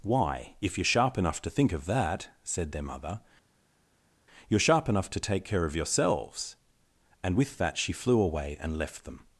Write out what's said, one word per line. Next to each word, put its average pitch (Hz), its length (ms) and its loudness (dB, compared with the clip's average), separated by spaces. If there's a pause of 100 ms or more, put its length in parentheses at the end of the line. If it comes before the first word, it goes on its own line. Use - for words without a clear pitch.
"Why, 85 580 0
if 98 180 -2
you're 90 60 0
sharp 120 340 4
enough 85 240 0
to 85 80 -4
think 143 200 4
of 76 140 -4
that," 95 440 -2 (120)
said 80 300 -4
their 76 100 -6
mother, 73 380 -8 (1300)
"you're 104 200 4
sharp 156 200 4
enough 101 220 0
to 101 100 -4
take 95 240 -2
care 87 220 0
of 76 100 -4
yourselves!" 82 800 -2 (680)
And 92 160 2
with 135 220 0
that 85 180 0
she - 160 -4
flew 120 300 2
away 76 380 0
and 80 180 -4
left - 260 -6
them. - 220 -16 (140)